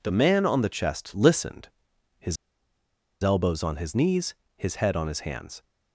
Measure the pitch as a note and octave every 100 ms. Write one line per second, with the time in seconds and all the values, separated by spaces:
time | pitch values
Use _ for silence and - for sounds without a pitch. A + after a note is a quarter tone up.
0 | G#2+ G2 D3+ G3 F#3+ C3 G#2 - E2 -
1 | - - C3 E3 - - - _ _ _
2 | _ _ - E2 _ _ _ _ _ _
3 | _ _ G2 G2 F2+ E2 E2 D2+ D#2+ A2
4 | F3 F3+ F3 - _ _ F#2+ - G#2 E2+
5 | D#2 D2+ D#2+ B1+ - - _ _ _